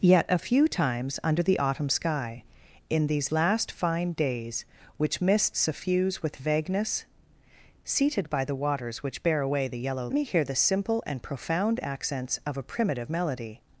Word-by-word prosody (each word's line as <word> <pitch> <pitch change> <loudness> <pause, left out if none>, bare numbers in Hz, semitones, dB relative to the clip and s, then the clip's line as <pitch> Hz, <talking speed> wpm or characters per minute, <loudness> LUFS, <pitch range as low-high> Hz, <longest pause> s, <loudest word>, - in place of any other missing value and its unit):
Yet 180 -2 +7
a 180 - +3
few 275 - +4
times 130 - -1
under 160 +2 +2
the 190 +1 +3
autumn 140 +1 0
sky, 130 -7 -1 0.5
in 155 -1 +2
these 150 -2 0
last 170 +8 +2
fine 170 0 -1
days 120 -7 -2 0.3
which 150 +3 0
mists 195 +3 +3
suffuse 185 +4 +1
with 155 - -3
vagueness, 155 +9 0 0.8
seated 275 - +1
by 135 - 0
the 140 +1 -3
waters 135 -4 -3
which 140 - -5
bear 160 -3 +2
away 135 0 0
the 125 -2 -7
yellow 130 -1 -3
me 295 - +2
hear 180 - +1
the 135 0 -5
simple 200 - +3
and 130 -5 -5
profound 185 - -1
accents 135 -1 -3
of 145 -2 -3
a 135 - -4
primitive 135 - -2
melody. 130 -9 -4
150 Hz, 165 wpm, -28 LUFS, 135-185 Hz, 0.8 s, Yet